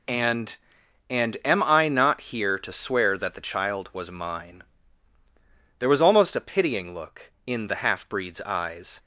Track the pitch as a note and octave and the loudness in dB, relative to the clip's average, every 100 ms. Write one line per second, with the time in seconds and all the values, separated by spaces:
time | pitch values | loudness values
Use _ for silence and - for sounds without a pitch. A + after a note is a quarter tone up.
0 | - A#2+ A#2+ A#2 G#2+ - _ _ _ _ | -4 0 0 0 -6 -12 _ _ _ _
1 | _ B2+ A2+ G2+ C#3 F#3 C#3 D#3 D#3 C3 | _ -2 -2 -2 0 2 4 4 4 4
2 | C3+ - - A#2 G2+ F#2+ - F#2 - B2 | 2 2 -6 -4 -2 -2 -4 -10 -2 2
3 | G#2+ G2 F#2 F2+ - G2 G2 G2 F#2 F#2+ | 2 2 -4 -6 -6 -4 -2 -4 -8 -10
4 | F2 F2+ E2+ E2+ E2+ F2+ - _ _ _ | -10 -8 -8 -8 -12 -20 -20 _ _ _
5 | _ _ _ _ _ _ _ _ B2+ C#3+ | _ _ _ _ _ _ _ _ 2 6
6 | E3 G#3+ - - - G3 F3 A2 F2 F2 | 8 6 4 0 -2 -2 0 -2 -6 -10
7 | D2+ - - _ - B2 G#2 - A#2 F#2+ | -12 -16 -20 _ -6 -6 -4 -2 0 -2
8 | - G2+ F#2 E2+ G2+ F2+ E2+ E2+ F#2 - | -4 -6 -6 -10 -6 -4 -4 -8 -14 -16